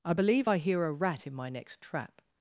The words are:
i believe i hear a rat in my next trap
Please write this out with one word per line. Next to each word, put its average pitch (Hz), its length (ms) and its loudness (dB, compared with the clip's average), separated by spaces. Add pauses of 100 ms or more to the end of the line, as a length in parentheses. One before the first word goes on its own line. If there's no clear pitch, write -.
i 170 100 0
believe 214 380 4
i 202 120 4
hear 175 260 0
a 156 80 -2
rat 160 340 -2
in 135 60 -10
my 131 160 -8
next - 320 -12
trap - 400 -8 (200)